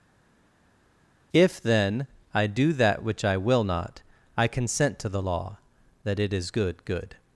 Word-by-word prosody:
If, 185 +3 +6
then, 115 +3 +2 0.3
I 105 0 +3
do 130 +10 +2
that 115 -9 +3
which 110 -1 -4
I 100 -2 +2
will 120 +5 +3
not, 90 -4 -4 0.4
I 115 +1 +4
consent 130 +3 0
to 110 - -5
the 100 -1 -3
law, 95 +1 -5 0.4
that 100 0 -3
it 105 -1 0
is 90 -2 -2
good 100 -3 -3
good. - - -6
105 Hz, 155 wpm, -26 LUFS, 100-125 Hz, 0.4 s, If